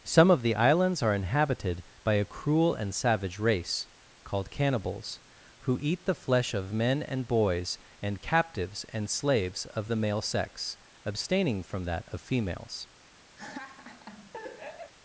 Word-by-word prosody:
"Some 165 +3 +8
of 175 - +6
the 115 -1 +2
islands 160 - +4
are 110 -2 +4
inhabited 100 - 0 0.2
by 110 - +3
a 105 0 +3
cruel 160 +7 +2
and 105 -2 -4
savage 100 -4 +1
race, 105 -6 +1 0.4
called 100 -1 -4
cannibals, 140 -7 -2 0.4
who 125 - 0
eat 160 +7 -2
the 185 - +2
flesh 125 -2 +1
of 95 0 -4
men 120 +7 +1
and 130 -5 -5
boys, 90 -6 +1 0.2
and 100 -2 -5
captives 110 - 0
and 105 -2 -5
slaves 105 -10 +1
of 110 -1 -6
the 115 - -1
male 105 -1 0
sex, - - -3 0.3
abstaining 110 - 0
from 90 +1 -7
that 85 +5 -5
of - - -7
females." 110 -10 -4
110 Hz, 140 wpm, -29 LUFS, 100-140 Hz, 0.4 s, Some